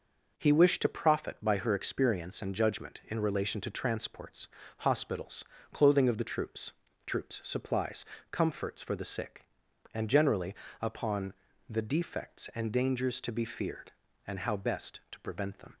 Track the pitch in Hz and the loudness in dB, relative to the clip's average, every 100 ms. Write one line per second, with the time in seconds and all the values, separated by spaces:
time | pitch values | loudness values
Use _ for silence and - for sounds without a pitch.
0 | _ _ _ _ 147 147 175 - - - | _ _ _ _ 4 8 6 6 -2 2
1 | 160 151 - - 107 101 107 98 - - | 2 2 -2 -2 0 2 2 0 0 2
2 | 131 95 85 - 98 95 110 - 76 - | 2 2 -4 -6 -4 2 2 0 -10 -14
3 | - 113 104 98 101 104 - - 127 110 | -6 -2 0 0 -2 -2 -4 -4 -2 -2
4 | - - - - - - - - 135 123 | -6 -10 -14 -12 -14 -16 -20 -2 2 2
5 | - 92 - - - - - - 143 143 | -2 -6 -4 -10 -10 -20 -20 4 6 8
6 | 127 110 117 - - - - _ _ _ | 4 2 -2 -2 -4 -6 -10 _ _ _
7 | - 98 - - - 123 - 110 82 - | -4 -4 -4 -8 -4 -6 0 -2 0 -6
8 | - - _ - 165 - - - - 98 | -10 -16 _ 0 0 0 -8 -6 -4 -4
9 | 92 - - - _ _ _ _ - 113 | -2 -4 -6 -12 _ _ _ _ -10 -4
10 | 110 139 156 101 90 - - - 113 - | 4 4 6 2 -2 -8 -16 -6 -6 -2
11 | 113 104 98 - _ _ - 113 107 156 | -2 -2 -4 -8 _ _ -4 -4 0 -2
12 | 165 - - - - 117 113 120 131 123 | -2 -6 -8 -12 -8 -4 0 2 2 0
13 | 127 - - 110 113 - 95 73 - _ | -2 -2 -4 -4 -4 -2 -4 -4 -14 _
14 | _ _ - 95 117 101 110 95 - - | _ _ -8 -4 -2 -2 -2 -2 -6 -12
15 | _ - - 90 98 98 - - | _ -10 -8 -4 -4 -6 -18 -18